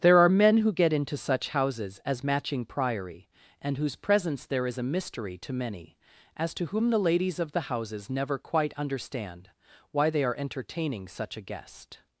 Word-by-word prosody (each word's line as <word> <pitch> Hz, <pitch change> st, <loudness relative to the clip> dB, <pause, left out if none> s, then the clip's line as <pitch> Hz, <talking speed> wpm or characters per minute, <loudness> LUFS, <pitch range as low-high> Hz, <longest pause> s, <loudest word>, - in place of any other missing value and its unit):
There 180 Hz, 0 st, +10 dB
are 175 Hz, 0 st, +10 dB
men 210 Hz, +4 st, +8 dB
who 220 Hz, -1 st, +4 dB
get 170 Hz, -2 st, +4 dB
into 145 Hz, -1 st, 0 dB
such 135 Hz, -2 st, -1 dB
houses 120 Hz, -9 st, -1 dB
as 135 Hz, -2 st, -2 dB
Matching 140 Hz, -2 st, -1 dB
Priory 100 Hz, -, -4 dB, 0.3 s
and 140 Hz, -1 st, -2 dB
whose 150 Hz, -2 st, -1 dB
presence 180 Hz, -9 st, +1 dB
there 130 Hz, -2 st, 0 dB
is 125 Hz, 0 st, -3 dB
a -, -, -2 dB
mystery 125 Hz, -, -4 dB
to 130 Hz, -, -9 dB
many; 105 Hz, -10 st, -6 dB, 0.4 s
as 165 Hz, +1 st, -3 dB
to 175 Hz, -, -2 dB
whom 220 Hz, +6 st, +1 dB
the 230 Hz, -, +4 dB
ladies 180 Hz, -2 st, +2 dB
of 170 Hz, -4 st, -2 dB
the 175 Hz, -, 0 dB
houses 110 Hz, -7 st, -5 dB
never 135 Hz, +1 st, -2 dB
quite 150 Hz, +1 st, 0 dB
understand 125 Hz, -10 st, -6 dB, 0.4 s
why 145 Hz, +1 st, +3 dB
they 155 Hz, -2 st, +1 dB
are 125 Hz, -2 st, +1 dB
entertaining 140 Hz, -, -5 dB
such -, -, -7 dB
a -, -, -8 dB
guest. -, -, -12 dB
140 Hz, 185 wpm, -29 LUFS, 125-165 Hz, 0.4 s, There